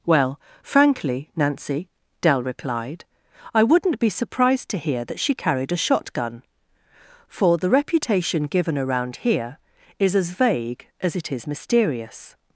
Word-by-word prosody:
"Well, 140 -4 +3 0.2
frankly, 160 - +3
Nancy," 145 +2 -2 0.3
Dell 140 -7 +4
replied, 125 +3 -6 0.5
"I 220 -1 +6
wouldn't 340 - +4
be 230 - +3
surprised 250 +6 0
to 200 - -2
hear 140 -8 -3
that - - -8
she 280 - +1
carried 135 - -1
a 175 - 0
shotgun, 120 -7 -1 0.8
for 175 -4 +2
the 180 +2 -1
reputation 215 - +1
given 165 -1 0
around 125 -2 -2
here 145 - -1 0.4
is 195 -1 +2
as 180 -3 +1
vague 175 - -1
as 180 -1 -1
it 165 -4 -5
is 125 -2 -6
mysterious. 145 - -1
165 Hz, 140 wpm, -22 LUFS, 130-215 Hz, 0.8 s, I